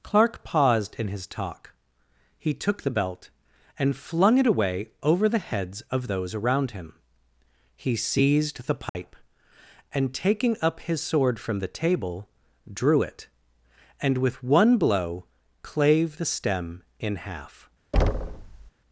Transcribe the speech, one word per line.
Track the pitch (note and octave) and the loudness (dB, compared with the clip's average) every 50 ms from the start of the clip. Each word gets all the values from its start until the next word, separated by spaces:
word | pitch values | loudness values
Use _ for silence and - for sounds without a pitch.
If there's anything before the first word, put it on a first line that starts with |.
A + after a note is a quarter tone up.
| - | -8
Clark | - - G#3 A3+ A3+ - - _ | 2 4 4 4 4 0 -8 _
paused | - - D#3+ C#3+ C3 A#2 A2+ G2+ - - | -2 2 4 4 4 4 2 0 -4 -6
in | - A2 | -6 -4
his | G2 G2+ G2 F#2 | -4 -4 -6 -8
talk. | _ - - G2 F2 D#2+ _ - - _ _ _ _ _ _ _ _ _ _ _ _ _ | _ -8 -6 -6 -6 -8 _ -20 -20 _ _ _ _ _ _ _ _ _ _ _ _ _
He | _ _ D#3 C#3+ | _ _ -6 -4
took | - - G3+ G3+ - - | -2 -2 -4 -4 -2 -4
the | - | -2
belt, | B2 A2 F#2+ F#2 F#2 - - - _ _ _ _ _ _ _ _ _ | -2 0 -2 -2 -6 -10 -16 -20 _ _ _ _ _ _ _ _ _
and | - C#3+ C#3 C3+ | -2 0 0 0
flung | C3 - - - E3 F3+ G#3+ A#3+ | -2 -8 -6 0 2 4 4 4
it | C4 B3+ | 4 4
away | B3+ E3 A2+ G#2 F#2 F#2 F#2 - - _ _ - | 2 2 2 2 0 0 -4 -6 -8 _ _ 0
over | D3 E3+ F3+ G#3 G#3+ | 0 2 2 2 0
the | G#3+ G#3+ | 0 -2
heads | - - - G2+ F#2+ F2+ F#2+ G2+ - _ | -2 -2 -4 -4 -4 -4 -8 -14 -8 _
of | B2+ C3 B2 | -4 -4 -2
those | A2 G2 F#2+ F#2 F2+ G#2 | -2 -2 -2 -2 -4 -4
around | G#2+ G2+ B2 C3 C#3+ C#3 B2+ | -2 0 0 0 0 -2 -2
him. | - F#2+ E2 D#2 - _ _ _ _ _ _ _ _ _ _ _ _ _ _ _ _ | -6 -10 -12 -12 -18 _ _ _ _ _ _ _ _ _ _ _ _ _ _ _ _
He | _ - C3+ A#2+ | _ -4 -4 -4
seized | G#2+ - - - C#3 C3+ C#3 C#3+ D3+ D3+ D3 - - A#2+ | -2 -4 -2 0 2 2 4 4 2 0 -2 -8 -10 -6
the | - D3 | -6 -6
pipe, | C3 - - _ F2+ F2 _ - - - _ _ _ _ _ _ - - - - - _ _ - | -4 -6 -10 _ -10 -12 _ -20 -20 -20 _ _ _ _ _ _ -20 -20 -20 -20 -20 _ _ -4
and | C#3 C3+ C3 C3 | -2 -2 -2 -4
taking | - - F#3+ G#3+ G#3 - A#3+ A3+ - | -2 0 0 0 2 0 0 0 2
up | - E3 - - | 0 -2 -2 -2
his | - - E3 D3 | -4 -4 -4 -4
sword | - - - D3+ C3+ B2+ A#2 G#2+ | -2 0 2 2 2 2 0 -2
from | - - G#2+ G2 | -4 -4 -2 -2
the | F#2+ | -4
table | - - - - E3+ F3+ C#3 G2 F2+ F2 F#2 G2+ _ _ _ _ _ _ _ _ - | -6 -6 -2 0 0 0 0 -2 -6 -6 -8 -10 _ _ _ _ _ _ _ _ -16
drew | G2+ - B2 C#3+ D#3+ C3+ | -8 0 2 2 4 4
it, | F#2+ D#2+ - - - _ _ _ _ _ _ _ _ _ _ _ - _ _ _ | 2 0 -6 -16 -20 _ _ _ _ _ _ _ _ _ _ _ -20 _ _ _
and | - C#3 C3 | -2 0 0
with | B2+ B2+ B2+ B2+ - B2 | 2 0 -2 -2 -4 0
one | B2 C#3 E3 G#3 A#3 B3 | 4 4 6 6 6 4
blow | G#3 F3 B2 G2+ F#2+ F2 E2+ E2+ F#2 - _ _ _ _ _ _ _ | 4 4 2 2 2 0 -2 -6 -8 -10 _ _ _ _ _ _ _
clave | - - - D3+ D3 D3 D3+ D#3+ E3 D#3+ D3+ | -20 -8 0 2 4 6 6 4 4 -2 -2
the | - E3+ | -6 -6
stem | - - - - A2+ F#2+ F2+ F2 E2 E2+ F2+ _ _ _ _ | -6 -6 -4 -2 -2 -2 -2 -4 -6 -10 -12 _ _ _ _
in | - G#2+ G#2 | -6 -4 -4
half. | F#2 - G2+ F2 D2+ C#2+ - - - - _ _ _ _ _ - - - - - - - - - - - - - - - - _ _ _ _ | -4 -6 -10 -10 -10 -12 -16 -20 -20 -20 _ _ _ _ _ 2 2 4 4 0 -4 -8 -8 -12 -14 -16 -18 -18 -20 -20 -20 _ _ _ _